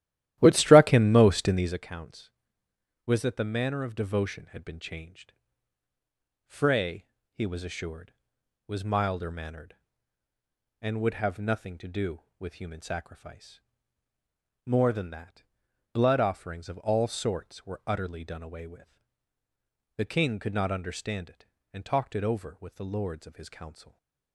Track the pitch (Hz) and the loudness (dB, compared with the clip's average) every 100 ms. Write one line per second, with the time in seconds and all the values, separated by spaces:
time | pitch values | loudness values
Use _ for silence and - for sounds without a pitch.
0 | _ _ _ _ 160 - - 151 - 127 | _ _ _ _ 6 6 10 10 10 6
1 | 107 113 107 - - 92 90 87 - 85 | 8 8 8 6 0 0 -2 -4 -10 -14
2 | 78 - - _ _ _ _ _ _ _ | -14 -20 -20 _ _ _ _ _ _ _
3 | - 117 127 - 107 113 131 139 131 110 | -2 0 0 -4 -4 -2 -2 -4 -8 -6
4 | 101 104 98 - - - 87 82 - 82 | -2 0 -2 -6 -14 -14 -14 -14 -12 -14
5 | 82 95 - _ _ _ _ _ _ _ | -14 -20 -20 _ _ _ _ _ _ _
6 | _ _ _ _ _ - 143 127 87 87 | _ _ _ _ _ 0 2 2 0 -6
7 | _ _ _ - 107 87 90 - 85 80 | _ _ _ -6 -4 -4 -8 -8 -10 -10
8 | - _ _ _ _ _ - 104 101 101 | -18 _ _ _ _ _ -10 -8 -2 0
9 | 98 92 87 85 80 78 - - _ _ | 0 -2 -6 -8 -12 -14 -20 -20 _ _
10 | _ _ _ _ _ _ _ _ 110 110 | _ _ _ _ _ _ _ _ -6 0
11 | 113 95 104 90 104 110 95 85 92 98 | -2 0 -4 -2 -2 -2 -4 -14 -8 -4
12 | 95 78 _ _ 90 - 87 80 - 87 | -4 -6 _ _ -12 -10 -14 -12 -8 -8
13 | - - - - - - _ _ _ _ | -8 -20 -20 -20 -20 -20 _ _ _ _
14 | _ _ _ _ _ _ - 123 123 107 | _ _ _ _ _ _ 0 2 2 0
15 | 90 80 85 - _ _ _ _ _ 117 | -6 -12 -18 -20 _ _ _ _ _ 2
16 | 127 135 104 92 90 85 85 90 107 110 | 4 4 2 -2 -10 -12 -12 -6 0 0
17 | 117 - - 90 - - - 90 - 101 | 0 -2 -4 -4 -8 -20 -14 -10 -4 -4
18 | 92 85 82 82 80 82 82 85 - _ | -4 -10 -10 -12 -10 -12 -14 -16 -20 _
19 | _ _ _ _ _ _ _ _ _ - | _ _ _ _ _ _ _ _ _ -8
20 | 107 165 151 104 110 101 95 95 90 - | -2 0 0 -2 -4 -2 -2 -2 -6 -10
21 | - 101 87 - _ _ _ 98 - 139 | -8 -8 -8 -18 _ _ _ -14 -2 -2
22 | 127 104 104 113 87 - 90 - 95 104 | -2 -4 -2 -4 -8 -16 -18 -12 -6 -4
23 | 98 80 - - - - 80 82 76 _ | -4 -8 -14 -18 -18 -16 -18 -18 -20 _
24 | _ _ _ | _ _ _